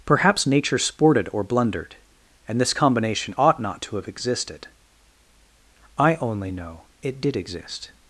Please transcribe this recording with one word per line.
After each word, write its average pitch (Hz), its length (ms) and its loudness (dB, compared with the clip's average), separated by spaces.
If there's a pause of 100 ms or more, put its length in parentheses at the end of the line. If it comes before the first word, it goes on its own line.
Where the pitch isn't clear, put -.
Perhaps 175 420 4
Nature 139 320 2
sported 131 520 2
or 104 120 -2
blundered, 101 520 -2 (520)
and 117 120 -2
this 127 140 0
combination 110 640 0
ought 147 240 4
not 101 220 -6
to - 140 -8
have 95 120 -6
existed; 110 600 -6 (1300)
I 156 180 4
only 104 360 -4
know 85 300 -12 (200)
it 135 180 -8
did 139 160 -2
exist. 87 560 -10 (180)